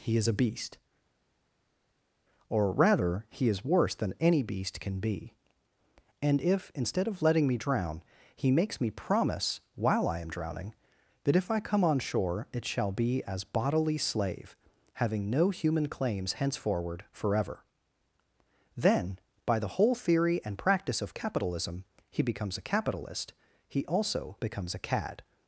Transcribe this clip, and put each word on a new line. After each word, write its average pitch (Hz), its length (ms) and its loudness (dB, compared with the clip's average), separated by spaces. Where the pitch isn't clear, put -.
He 117 160 0
is 110 100 2
a 107 140 2
beast. - 380 -2
Or 104 240 4
rather, 113 580 4
he 123 200 0
is 104 220 -2
worse 175 220 4
than 95 240 -4
any 165 240 4
beast 95 380 -6
can 95 220 -4
be. 107 320 -4
And 143 180 2
if, 185 340 0
instead 180 320 -2
of 208 160 -4
letting 160 240 4
me 127 120 2
drown, 90 440 -2
he 135 160 0
makes 175 300 2
me 113 100 0
promise, 175 720 -2
while 156 320 2
I 85 140 -2
am 82 100 -6
drowning, 87 460 -6
that 147 100 4
if 180 160 2
I 220 80 0
come 208 240 0
on 156 160 4
shore 98 540 0
it 117 120 -4
shall 101 280 -2
be 120 320 0
as 95 180 -4
bodily 151 560 0
slave, - 560 -4
having 104 340 0
no 160 220 2
human 156 380 0
claims 101 460 -2
henceforward 87 760 -2
forever, 104 540 0
then, 120 420 0
by 113 120 2
the 101 160 -4
whole 233 220 4
theory 170 480 2
and 101 140 -4
practice - 440 0
of 98 120 -8
capitalism, 90 720 -4
he - 140 -2
becomes 110 340 -2
a - 60 -10
capitalist, - 720 -4
he - 200 -2
also 101 560 -4
becomes 98 320 -4
a 90 60 -8
cad. 87 420 -4